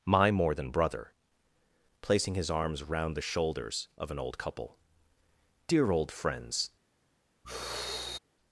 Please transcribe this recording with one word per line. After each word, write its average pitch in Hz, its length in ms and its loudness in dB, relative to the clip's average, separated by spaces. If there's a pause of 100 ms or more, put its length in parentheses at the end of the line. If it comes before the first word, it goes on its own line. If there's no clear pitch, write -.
My 98 240 6
more 85 240 2
than 67 160 -6
Brother! 76 420 0 (880)
(Placing 104 340 2
his 85 160 -2
arms 80 320 0
round 80 360 -2
the 73 60 -4
shoulders 78 640 -2 (100)
of 78 140 -6
an 71 60 -4
old 64 200 -6
couple.) - 400 -8 (880)
Dear 147 240 4
old 80 220 2
friends! - 580 -4 (1800)